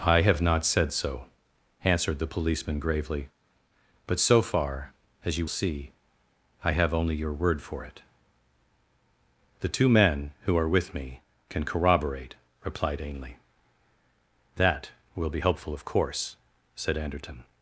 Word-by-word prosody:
"I 85 -2 +6
have 100 -4 +4
not 80 -1 +3
said - - +3
so," 65 -1 -3 0.6
answered 85 -4 +2
the 80 - -2
policeman 80 -2 -2
gravely, 75 -2 -3 0.8
"but - - -1
so 120 -1 +7
far, 70 -7 -3 0.3
as 85 -2 -2
you 85 - -1
see, 75 -6 -3 0.7
I 85 - +2
have 85 0 +2
only 80 -1 0
your 75 0 -4
word 80 0 0
for - - -9
it." - - -18 1.6
"The - - -2
two 130 - +3
men 85 - +5
who 90 - +1
are 80 -1 +2
with 95 +2 +1
me 65 -2 -9 0.3
can 75 - -4
corroborate," 85 -7 +1 0.3
replied 75 0 -3
Ainley. 70 -4 -10 1.2
"That - - +2 0.2
will 80 -2 -2
be - - -4
helpful, - - 0
of - - -10
course," - - -1 0.4
said 80 +5 -2
Anderton. 75 -5 -9
80 Hz, 140 wpm, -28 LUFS, 70-85 Hz, 1.6 s, so